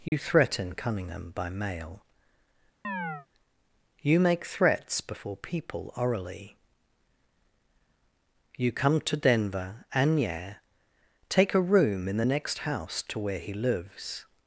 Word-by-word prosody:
You 160 -2 -1
threaten 135 - +3
Cunningham 90 -5 -6
by 90 0 -4
mail. 90 -4 -7 2.0
You 155 +3 +5
make 175 -1 +3
threats - - +2
before 100 -1 -9
people 170 - -7
orally. 100 -5 -4 2.0
You 125 -1 +1
come 140 +6 +3
to 150 - 0
Denver 105 -7 +1
and 145 +4 +4
yeah' 95 -4 -3 0.7
take 190 +1 +4
a 190 - +6
room 175 - +4
in 100 - -2
the 115 - +1
next 140 +5 0
house - - -3
to - - -5
where 100 -3 -3
he 100 - -8
lives. 105 -4 -4
110 Hz, 115 wpm, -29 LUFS, 95-150 Hz, 2.0 s, a